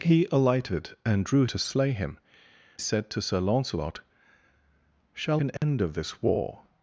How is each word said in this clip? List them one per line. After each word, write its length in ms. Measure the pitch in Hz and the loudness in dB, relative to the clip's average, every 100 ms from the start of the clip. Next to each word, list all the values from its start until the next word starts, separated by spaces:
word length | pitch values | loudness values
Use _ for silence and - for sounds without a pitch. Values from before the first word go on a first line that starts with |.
He 240 | 170 165 175 | 4 4 4
alighted 640 | 139 131 127 - 85 - - | 2 4 2 -2 -4 -6 -6
and 180 | 113 101 | 0 0
drew 220 | 95 139 123 | 4 2 2
to 100 | - | 0
slay 340 | - 135 135 | -4 -2 0
him, 260 | 110 76 - _ _ _ _ _ - | -2 -4 -8 _ _ _ _ _ -12
said 320 | - 107 104 | -2 -2 -2
to 100 | 113 | -6
Sir 200 | - 95 | -2 0
Launcelot, 600 | 92 123 131 82 76 - _ _ _ _ _ _ _ _ _ _ _ | 2 0 -2 -4 -6 -8 _ _ _ _ _ _ _ _ _ _ _
"Shall 260 | - - 156 | -10 -2 0
an 100 | 139 | 0
end 300 | - 151 135 | 0 0 2
of 140 | 87 | 0
this 280 | 76 80 - | -2 -8 -2
war?" 380 | 110 127 69 - _ _ | 0 2 -2 -10 _ _